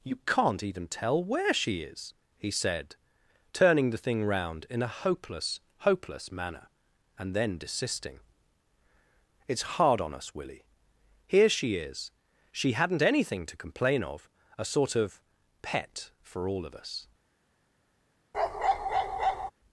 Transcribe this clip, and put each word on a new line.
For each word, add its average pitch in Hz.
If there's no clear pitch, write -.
"You 135
can't 135
even 92
tell 135
where 320
she 90
is," -
he 104
said, 85
turning 156
the 113
thing 113
round 90
in 120
a 120
hopeless -
hopeless -
manner, 90
and 92
then 101
desisting. -
"It's -
hard 135
on 78
us, -
Willie. 67
Here 208
she 127
is; 76
she 135
hadn't 165
anything 185
to -
complain 123
of; 73
a 110
sort 139
of 107
pet -
for 90
all 95
of 73
us. -